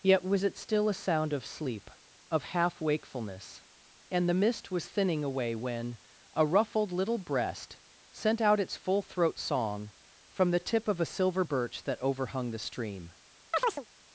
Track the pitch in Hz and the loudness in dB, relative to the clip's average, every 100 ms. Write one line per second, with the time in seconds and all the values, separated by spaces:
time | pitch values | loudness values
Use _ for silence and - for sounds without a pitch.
0 | 190 185 185 196 190 - - 214 214 196 | 6 4 4 2 0 -2 -2 2 2 0
1 | - 160 156 143 - - 143 107 - - | 0 0 2 -2 -4 -6 -4 -4 -8 -20
2 | - - - 156 - 175 175 - 156 151 | -20 -20 -2 -2 0 0 0 0 0 0
3 | - 123 107 95 - - - - - - | -2 -8 -6 -8 -14 -18 -20 -20 -20 -20
4 | - 180 175 180 208 240 - 180 - - | -4 0 2 4 2 0 -4 -6 -4 0
5 | 196 156 143 131 120 113 123 120 120 117 | 0 0 0 -2 -2 -2 -4 -4 -6 -8
6 | - - - - 156 185 220 220 208 180 | -16 -20 -8 0 4 4 2 0 0 0
7 | 190 233 175 135 104 - - - - - | 0 -2 0 0 0 -4 -12 -18 -20 -20
8 | - - 214 226 214 208 190 - - 202 | -20 -2 0 2 4 4 2 -4 0 0
9 | - - 165 - - 139 110 104 107 - | 0 2 2 2 -2 0 0 -4 -8 -14
10 | - - - - 180 175 - 226 220 175 | -20 -20 -16 0 2 2 0 0 0 0
11 | 165 - 185 180 170 135 120 - - 127 | -2 0 0 2 0 0 -2 -4 -6 -2
12 | 135 131 127 131 123 113 - - 110 98 | -2 0 -2 -2 -4 -4 -8 -6 -6 -6
13 | 85 - - - - 640 480 302 233 - | -12 -16 -20 -20 -6 -2 -2 -4 -12 -20
14 | - | -20